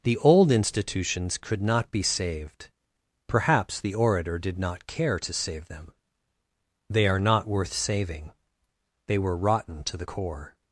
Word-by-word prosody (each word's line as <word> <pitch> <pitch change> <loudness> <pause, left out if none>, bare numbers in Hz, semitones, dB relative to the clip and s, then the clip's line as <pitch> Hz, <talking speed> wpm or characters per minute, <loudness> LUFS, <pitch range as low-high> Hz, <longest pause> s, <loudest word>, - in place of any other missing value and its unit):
The 120 -1 +1
old 160 - +8
institutions 95 -5 0
could 110 -3 -5
not 115 +3 0
be 110 -3 -2
saved: 80 -5 -3 0.6
perhaps - - +2
the 100 -2 -5
orator 95 -7 0
did 90 +1 -6
not 90 -1 -6
care 160 -4 -1
to - - -6
save 80 +2 -4
them; 80 0 -16 1.0
they 110 -1 +3
are 95 0 +2
not 110 +1 +3
worth 100 -3 -3
saving; 85 -7 -3 0.8
they 105 - +1
were 95 -2 -1
rotten 95 -5 -1
to - - -4
the 90 0 -10
core. 85 -6 -9
95 Hz, 150 wpm, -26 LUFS, 85-110 Hz, 1.0 s, old